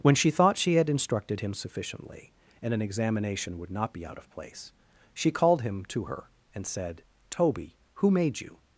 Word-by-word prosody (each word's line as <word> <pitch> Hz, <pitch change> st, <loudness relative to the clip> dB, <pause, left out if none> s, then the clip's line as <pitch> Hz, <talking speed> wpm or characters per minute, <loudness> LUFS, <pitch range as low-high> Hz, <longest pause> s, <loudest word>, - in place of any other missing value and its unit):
When 140 Hz, -1 st, +8 dB
she 155 Hz, +3 st, +5 dB
thought 185 Hz, +5 st, +5 dB
she 175 Hz, -3 st, +3 dB
had 165 Hz, -2 st, +5 dB
instructed 105 Hz, -8 st, 0 dB
him 100 Hz, -1 st, -4 dB
sufficiently -, -, -9 dB, 0.3 s
and 115 Hz, 0 st, -2 dB
an 110 Hz, -, -1 dB
examination 105 Hz, -4 st, -2 dB
would 85 Hz, +2 st, -12 dB
not 110 Hz, +4 st, -4 dB
be 85 Hz, -1 st, -11 dB
out 80 Hz, -, -13 dB
of -, -, -19 dB
place, -, -, -13 dB, 0.4 s
she 160 Hz, -, +1 dB
called 170 Hz, -1 st, +4 dB
him 100 Hz, -5 st, -6 dB
to -, -, -4 dB
her -, -, -10 dB, 0.3 s
and 95 Hz, -, -9 dB
said: 85 Hz, -4 st, -6 dB, 0.3 s
"Toby, -, -, -1 dB, 0.2 s
who 200 Hz, -, +4 dB
made 165 Hz, -, +2 dB
you?" -, -, -14 dB
110 Hz, 190 wpm, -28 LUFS, 100-155 Hz, 0.4 s, When